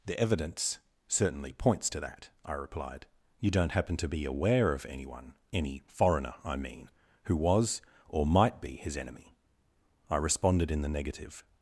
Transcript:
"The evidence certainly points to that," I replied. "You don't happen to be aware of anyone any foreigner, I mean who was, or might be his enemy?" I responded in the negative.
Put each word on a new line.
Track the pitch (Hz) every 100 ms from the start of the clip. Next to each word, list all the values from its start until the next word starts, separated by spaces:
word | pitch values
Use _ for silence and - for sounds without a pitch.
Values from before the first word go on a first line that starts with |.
"The | - 90
evidence | 113 98 80 - - - _ _ _
certainly | - 95 71 69
points | - 127 107 -
to | 76
that," | 69 - - _ -
I |
replied. | 71 69 - 67 65 - _ _ _
"You | 101
don't | 92 82
happen | - - 82
to | 78
be | 80 69
aware | 69 92 127 101
of | 67 -
anyone | 67 67 62 64 - _
any | 98 71 67 _
foreigner, | - 92 78 65 -
I | - 67
mean | 67 62 65 _ _ _
who | - 80
was, | 82 101 117 - - - -
or | 78 73
might | 90 117 -
be | 65 65
his | 85 69
enemy?" | 62 60 - _ _ _ _ _ _ _ _
I | 76
responded | 76 - 95 92 80
in | 76
the | 73
negative. | 73 71 - - - _ _